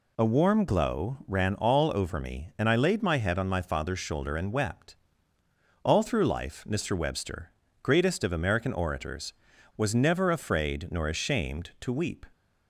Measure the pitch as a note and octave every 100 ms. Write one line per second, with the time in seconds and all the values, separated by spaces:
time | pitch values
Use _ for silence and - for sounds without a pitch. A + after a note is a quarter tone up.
0 | _ - A2+ B2 F#3 G#3+ F#3+ F#2 C#2 B1+
1 | G2 C3+ - G2 F#2 G2+ A2 C#3 D#3 -
2 | F2+ D#2+ C2 B1+ D#2+ - A2 A2+ D3+ G#3+
3 | G3 D3 G2+ F2 F#2+ F#2 - D#2+ D#2+ F#2
4 | - D#2 C#2 D#2 F#2+ B2 B2 - - -
5 | _ _ _ _ _ _ _ _ - F3
6 | A3 A3 D3+ B1+ B1+ - - G#2 - F#2
7 | C#2+ C2+ - - - _ _ _ - D#3
8 | F#3 F3+ F#2+ E2 F2+ A2+ B2+ F#2 E2 C#2
9 | C2+ C#2 - _ _ - - - G#2+ A#2+
10 | C#3+ F3 F#3 E3+ - E2 D2+ C#2+ E2+ F2
11 | D#2 D#2 - C3+ C2+ D2 F2 _ - B2+
12 | D#3+ - - _ _ _